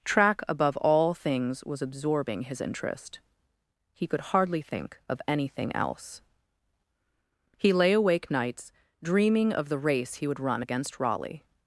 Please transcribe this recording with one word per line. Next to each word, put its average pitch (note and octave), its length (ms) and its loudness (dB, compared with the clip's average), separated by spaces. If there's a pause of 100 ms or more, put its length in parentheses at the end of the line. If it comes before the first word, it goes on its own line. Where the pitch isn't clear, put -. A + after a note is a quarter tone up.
Track G#3 440 4
above D3 300 0
all D#3+ 360 4
things C3 500 -4
was C#3+ 180 -6
absorbing C#3 640 -4
his B2+ 160 -10
interest. - 600 -8 (760)
He - 140 -6
could - 240 -4
hardly F3+ 300 2
think - 380 -10 (100)
of B2+ 200 -4
anything C#3+ 480 -2
else. - 460 -6 (1400)
He G3+ 140 4
lay F3+ 200 6
awake G3+ 380 2
nights B2 420 -2 (300)
dreaming G#3+ 500 4
of D3 160 -2
the D3 100 -2
race C3+ 360 0
he - 120 -4
would C#3+ 140 -2
run B2 220 0
against B2 400 -4
Raleigh. B2 440 -4 (240)